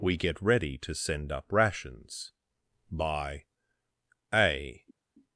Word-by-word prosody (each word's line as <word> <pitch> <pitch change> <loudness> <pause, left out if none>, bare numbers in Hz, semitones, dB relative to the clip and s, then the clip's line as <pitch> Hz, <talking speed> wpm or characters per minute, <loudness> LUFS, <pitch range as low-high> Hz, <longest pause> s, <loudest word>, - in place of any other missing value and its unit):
We 90 -3 +1
get 85 -2 -2
ready 100 - +2
to - - -8
send 75 -3 -3
up 65 -2 -8
rations 100 - 0 0.6
by 75 -3 -4 0.9
A. 65 -2 +3
75 Hz, 100 wpm, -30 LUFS, 70-90 Hz, 0.9 s, A